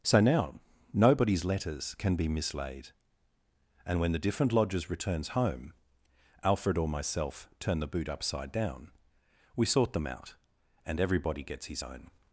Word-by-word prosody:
So - - +8
now - - +4 0.3
nobody's 110 - +6
letters 90 -7 -3
can 95 -2 +1
be 85 -2 0
mislaid; 70 -4 -4 1.0
and 90 0 0
when 85 0 +2
the 85 - 0
different 105 +6 +1
lodgers 100 -7 +2
returns 85 -2 -3
home, 110 - -1 0.7
Alfred 100 -1 +2
or 80 -1 +1
myself 75 0 -3
turn 85 - -1
the 75 - -3
boot 80 +3 -4
upside 70 0 -4
down, 110 -3 -4 0.6
we - - +3
sort - - +4
them 75 - -2
out, 65 -1 -10 0.5
and 85 0 -4
everybody 85 -6 0
gets - - -9
his - - -5
own." 65 +1 -13
85 Hz, 150 wpm, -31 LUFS, 75-95 Hz, 1.0 s, So